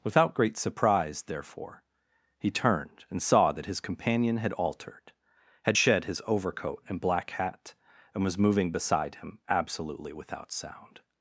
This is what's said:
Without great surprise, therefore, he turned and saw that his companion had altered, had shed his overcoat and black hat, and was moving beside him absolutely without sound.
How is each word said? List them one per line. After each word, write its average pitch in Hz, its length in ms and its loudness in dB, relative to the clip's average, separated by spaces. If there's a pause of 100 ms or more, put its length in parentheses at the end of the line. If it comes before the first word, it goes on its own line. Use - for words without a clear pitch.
Without 160 300 4
great 110 240 2
surprise, 87 640 0
therefore, - 600 -12 (560)
he 104 100 0
turned - 600 0
and - 120 -4
saw 95 300 6
that 69 160 -8
his 98 120 -6
companion 117 580 -2
had 107 160 -2
altered, - 580 -6 (520)
had 107 140 2
shed 98 300 4
his 95 200 -6
overcoat 92 640 -4
and 92 140 -6
black 87 300 0
hat, - 440 -8 (380)
and 98 100 -2
was 92 140 0
moving 101 340 4
beside 78 460 -2
him - 220 -14 (100)
absolutely 78 640 -4
without 76 380 -12
sound. - 500 -14 (200)